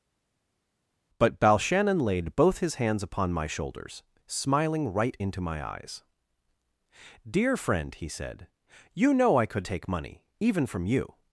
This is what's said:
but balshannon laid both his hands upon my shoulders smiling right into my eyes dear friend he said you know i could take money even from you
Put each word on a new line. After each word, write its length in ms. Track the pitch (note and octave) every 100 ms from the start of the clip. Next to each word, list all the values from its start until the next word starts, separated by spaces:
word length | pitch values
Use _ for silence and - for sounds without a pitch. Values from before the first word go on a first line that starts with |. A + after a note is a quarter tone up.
| _ _ _ _ _ _ _ _ _ _ _ _
but 220 | A#2 -
balshannon 600 | A2 G#2+ - F#3 G#3 F#3
laid 360 | A2+ F2+ E2 -
both 220 | E3+ F3+
his 180 | F3 -
hands 260 | A2+ G#2+
upon 300 | F#2+ - F2+
my 140 | E2+ D#2
shoulders 560 | - C#2+ - G1+ - _ _ _
smiling 680 | - C3+ C#3 D#3 D#3 C#3
right 240 | F#2 A#2+ -
into 240 | G2 F#2
my 240 | F2 D#2 A#1+
eyes 380 | G1+ - - _ _ _ _ _ _ _ _ _ - - - G#2+
dear 260 | E3+ B3 B3+
friend 360 | - F#2 C#2
he 140 | - D#2+
said 400 | - C2 A1 - _ _ - _
you 200 | E3+ C4
know 240 | C4 B3 C#3+
i 80 | A2
could 220 | G#2+
take 240 | F2+ F2 -
money 380 | F2+ C2 - _ _
even 260 | A3+ F#3 B2+
from 200 | G2 F2
you 280 | B2 - _ _